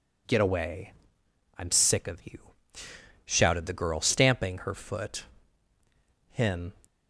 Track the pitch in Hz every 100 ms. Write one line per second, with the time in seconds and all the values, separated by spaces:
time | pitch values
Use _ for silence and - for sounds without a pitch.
0 | _ _ - 113 98 90 82 90 - -
1 | _ _ _ _ _ - 90 - - 98
2 | - 85 - - - _ _ - - -
3 | - - - - 95 85 82 92 87 78
4 | - - 131 123 95 92 - - - 104
5 | 104 - - - _ _ _ _ _ _
6 | _ _ _ - 110 90 87 - _ _